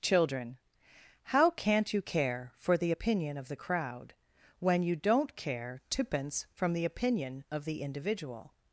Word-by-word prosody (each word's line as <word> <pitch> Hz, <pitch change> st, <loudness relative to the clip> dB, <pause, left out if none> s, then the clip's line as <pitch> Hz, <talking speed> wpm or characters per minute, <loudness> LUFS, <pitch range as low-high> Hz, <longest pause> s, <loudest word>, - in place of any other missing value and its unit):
"Children. 135 Hz, -, +2 dB, 0.7 s
How 300 Hz, +6 st, +7 dB
can't 215 Hz, -8 st, +2 dB
you 205 Hz, -, +2 dB
care 125 Hz, -8 st, -1 dB
for 180 Hz, -, +3 dB
the 170 Hz, 0 st, 0 dB
opinion 165 Hz, -5 st, 0 dB
of 135 Hz, -2 st, -9 dB
the 145 Hz, -, -6 dB
crowd, 150 Hz, -9 st, -4 dB, 0.5 s
when 180 Hz, -1 st, +3 dB
you 175 Hz, 0 st, +1 dB
don't 230 Hz, -, +3 dB
care 125 Hz, -2 st, -6 dB
twopence 145 Hz, -, -1 dB
from 180 Hz, -2 st, 0 dB
the 170 Hz, 0 st, -1 dB
opinion 170 Hz, -, -1 dB
of 150 Hz, -1 st, -4 dB
the 155 Hz, -2 st, -4 dB
individual?" 145 Hz, -, -5 dB
165 Hz, 150 wpm, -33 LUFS, 135-200 Hz, 0.7 s, How